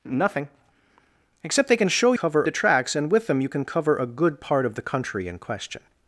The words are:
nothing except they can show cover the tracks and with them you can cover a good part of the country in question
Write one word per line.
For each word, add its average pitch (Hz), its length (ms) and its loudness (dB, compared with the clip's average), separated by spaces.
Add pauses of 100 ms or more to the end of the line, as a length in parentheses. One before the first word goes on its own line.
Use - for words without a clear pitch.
nothing 139 460 -2 (920)
except 277 260 0
they 233 80 4
can 196 120 2
show 240 240 4
cover 156 320 2
the - 80 2
tracks 135 440 0
and 151 160 0
with 220 160 2
them 139 140 2
you 135 80 -2
can 139 160 -4
cover 151 320 0
a 127 100 -2
good 147 340 0
part 135 240 0
of 113 100 -2
the - 80 -8
country 107 440 -4
in 87 120 -8
question - 420 -8 (280)